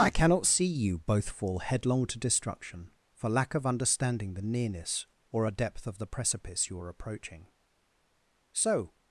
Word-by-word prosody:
I 215 Hz, -, +8 dB
cannot 170 Hz, +1 st, +5 dB
see 180 Hz, -, +7 dB
you 115 Hz, -, 0 dB
both 105 Hz, +6 st, 0 dB
fall 95 Hz, -3 st, -4 dB
headlong 125 Hz, +2 st, 0 dB
to -, -, -5 dB
destruction 90 Hz, -7 st, -1 dB, 0.2 s
for 115 Hz, -, -5 dB
lack 130 Hz, +4 st, +1 dB
of 150 Hz, -4 st, -1 dB
understanding 120 Hz, -5 st, +1 dB
the 95 Hz, -, -9 dB
nearness 105 Hz, -6 st, -3 dB, 0.2 s
or 115 Hz, -1 st, 0 dB
a 110 Hz, -, 0 dB
depth 100 Hz, -, -5 dB
of -, -, -8 dB
the -, -, -8 dB
precipice -, -, -1 dB
you 95 Hz, -, -10 dB
are 85 Hz, 0 st, -11 dB
approaching." 90 Hz, -2 st, -12 dB, 1.1 s
"So!" -, -, +1 dB
110 Hz, 165 wpm, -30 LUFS, 95-130 Hz, 1.1 s, I